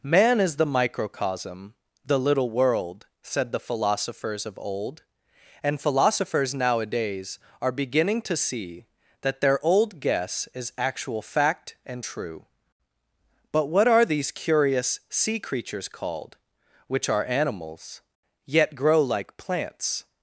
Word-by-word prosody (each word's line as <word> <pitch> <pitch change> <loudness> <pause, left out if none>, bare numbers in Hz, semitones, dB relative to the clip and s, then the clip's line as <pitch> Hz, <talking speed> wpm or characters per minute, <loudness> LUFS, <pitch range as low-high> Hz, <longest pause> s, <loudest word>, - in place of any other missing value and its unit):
Man 205 - +6
is 185 -6 +2
the 160 +2 +3
microcosm, 105 - -3 0.3
the 140 0 +2
little 135 -2 +2
world, 120 -7 0 0.2
said - - -3
the - - -2
philosophers 105 -1 -2
of 105 - -11
old; 100 +10 -7 0.6
and 145 0 -1
philosophers 145 -1 +2
nowadays 110 -6 -1 0.2
are 130 - +1
beginning 155 - +1
to 180 - -2
see 95 - -3 0.3
that 135 0 -2
their 140 0 +3
old 190 +2 +3
guess 100 -5 -1
is 125 -1 -6
actual 120 -4 -3
fact 150 +8 0
and 125 -2 -9
true. 85 -7 -8 1.1
But 155 -1 +2
what 195 +10 +4
are 230 0 +8
these 150 -8 -1
curious 140 -5 +2
sea 220 +1 +2
creatures 120 - -6
called, - - -8 0.5
which 135 +1 -1
are 105 - +2
animals, 120 - -3 0.4
yet 155 +1 +3
grow 155 +4 +5
like 130 -5 -2
plants? - - -3
135 Hz, 130 wpm, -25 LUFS, 110-155 Hz, 1.1 s, are